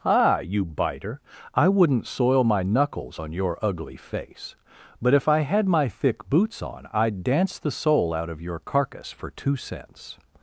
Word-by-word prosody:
Ah, - - +4
you 100 +2 -2
biter, 80 -3 -4 0.3
I 165 - +5
wouldn't 170 - +3
soil 130 0 +3
my 105 -5 +2
knuckles 105 - -1
on 80 0 -7
your 90 -1 -2
ugly 95 -7 -3
face; - - -9 0.5
but 125 +3 +3
if 145 0 +4
I 155 0 +5
had 195 +8 +1
my 155 -7 +3
thick 120 +4 -2
boots 195 +10 +1
on - - -10
I'd 110 -4 0
dance 165 - +1
the 150 - -2
soul 150 - +1
out 80 +1 -3
of 80 -1 -9
your 85 -1 -6
carcass 140 +8 -2
for - - -11
two 140 0 -2
cents!" - - -12
125 Hz, 180 wpm, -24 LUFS, 90-150 Hz, 0.5 s, I